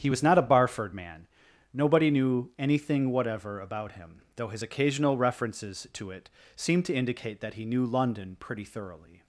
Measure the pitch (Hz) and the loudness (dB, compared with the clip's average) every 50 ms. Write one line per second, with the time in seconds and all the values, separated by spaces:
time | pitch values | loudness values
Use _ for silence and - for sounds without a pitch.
0 | - 139 131 123 147 156 185 185 143 117 139 127 127 120 - - 110 98 92 98 | 2 0 0 4 4 6 6 6 6 6 6 6 6 4 0 -6 -8 -8 -8 -12
1 | 90 85 82 82 85 _ _ _ _ _ _ _ _ _ - 127 147 151 165 160 | -12 -12 -16 -18 -20 _ _ _ _ _ _ _ _ _ -2 0 4 4 6 6
2 | 160 156 147 135 131 131 127 123 123 - _ - 139 139 147 147 147 - 147 139 | 6 4 4 4 4 2 2 0 -2 -4 _ -4 0 2 2 0 2 0 0 0
3 | 135 127 123 127 123 117 110 107 - 104 101 98 98 95 110 107 107 101 - 98 | 2 2 0 0 0 0 -4 -6 -8 -10 -10 -10 -10 -8 -8 -8 -8 -10 -12 -16
4 | 87 82 82 - _ _ _ - 120 104 107 110 113 110 - - 139 147 139 143 | -18 -18 -20 -20 _ _ _ -10 -8 -8 -6 -8 -8 -8 -2 0 0 0 2 2
5 | 151 143 139 123 123 123 120 - 127 113 107 - 110 101 95 - - - - - | 2 2 2 4 2 0 2 0 -6 -6 -4 -8 -12 -12 -12 -12 -16 -16 -14 -12
6 | 110 95 92 92 _ - _ - - - _ - - - 170 180 175 - 156 127 | -12 -12 -12 -14 _ -20 _ -20 -20 -20 _ -8 -2 0 2 2 2 0 -2 0
7 | 127 120 117 - - 113 107 - - 107 104 110 110 110 120 127 127 117 120 127 | 0 -2 -4 -4 -8 -10 -8 -8 -12 -12 -10 -10 -6 -2 0 0 0 0 0 0
8 | 127 123 110 101 95 92 92 _ - - 123 104 101 - - 110 101 92 87 78 | 0 0 -2 -4 -8 -12 -14 _ -12 -10 -10 -10 -10 -10 -10 -12 -10 -10 -14 -18
9 | 85 85 85 92 _ | -20 -20 -20 -20 _